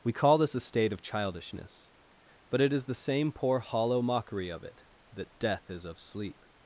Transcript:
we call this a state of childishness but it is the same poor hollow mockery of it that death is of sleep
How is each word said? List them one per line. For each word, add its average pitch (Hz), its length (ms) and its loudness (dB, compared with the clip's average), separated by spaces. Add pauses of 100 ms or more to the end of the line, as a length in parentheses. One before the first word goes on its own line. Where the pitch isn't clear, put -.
we 117 100 0
call 147 240 6
this 156 180 2
a 127 40 0
state 110 320 2
of 98 100 -6
childishness 90 880 -6 (580)
but 127 120 2
it 139 120 4
is 135 120 0
the 127 100 -4
same 143 360 0
poor 131 280 2
hollow 120 420 0
mockery 113 480 -2
of 82 140 -8
it - 220 -16 (280)
that - 240 -10
death 104 320 -2
is 87 160 -10
of 82 140 -12
sleep - 460 -10 (200)